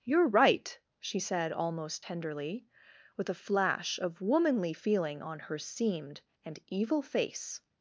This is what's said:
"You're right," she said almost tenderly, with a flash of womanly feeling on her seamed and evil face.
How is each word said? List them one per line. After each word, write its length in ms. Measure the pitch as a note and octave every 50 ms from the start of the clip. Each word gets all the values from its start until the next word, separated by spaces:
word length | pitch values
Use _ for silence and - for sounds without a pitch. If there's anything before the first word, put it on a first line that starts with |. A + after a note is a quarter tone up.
| _
"You're 240 | A#3+ C#4 F4 F4
right," 520 | C4 G3 G#3+ C4+ G#3 C#3+ - _ - - - _ _ _ _
she 200 | - - - F#3+
said 320 | - - F#3+ F3 E3 D#3+
almost 520 | - - E3 E3+ E3 E3 D#3 D#3 - -
tenderly, 640 | - - F3+ E3+ E3 D#3 D3+ D3 C#3+ D3+ F#3+ B3+ _ _ _ - - - - - - - _
with 100 | - F#3+
a 140 | - F3 -
flash 580 | - - G3+ G3 F#3+ F3 - - E3+ - - -
of 220 | F#3 F3 E3+ -
womanly 520 | F#3 G3+ C4+ E4 E4+ D#4 C4 A3 F3 E3
feeling 520 | D#3+ - - G#3 G#3 G3 E3 D3+ D3 C#3+ -
on 260 | D#3+ D#3+ D3+ - -
her 80 | D#3
seamed 640 | D3+ - - - - A#3 A3 F#3 D#3+ D3 C#3 D3 - _ _ _ _ _
and 140 | E3 D#3 - _ _
evil 320 | F#3 F#3+ A3 A3 D#4 D4+
face. 600 | C4+ - - A3 D#3 - - - - - - - _ _ _ _